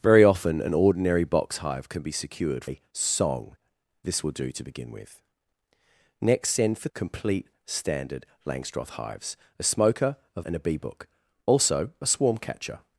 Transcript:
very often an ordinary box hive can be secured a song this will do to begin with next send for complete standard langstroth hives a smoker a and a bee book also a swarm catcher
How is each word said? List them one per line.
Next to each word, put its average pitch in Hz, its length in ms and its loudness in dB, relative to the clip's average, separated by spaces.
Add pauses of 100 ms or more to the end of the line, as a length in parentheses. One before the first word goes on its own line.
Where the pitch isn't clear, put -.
very 110 200 10
often 90 380 4
an - 120 -2
ordinary 87 520 4
box - 320 0
hive 67 300 -6
can 85 140 -8
be 76 100 -8
secured 71 540 -4
a 65 160 -10 (100)
song - 640 -2 (480)
this 87 220 -4
will 76 80 -2
do 64 180 -6
to 62 140 -12
begin 64 260 -12
with 50 320 -18 (1000)
next 120 300 2
send 110 280 0
for - 160 -10
complete 98 540 -4 (160)
standard 67 600 -6 (180)
langstroth 65 460 -8
hives 53 460 -12 (200)
a - 60 -8
smoker 113 540 2 (180)
a 90 100 -6
and 82 120 -4
a 80 40 -6
bee 80 160 -2
book - 300 -12 (380)
also 110 460 2 (100)
a 139 60 -6
swarm 120 300 0
catcher - 480 -12 (140)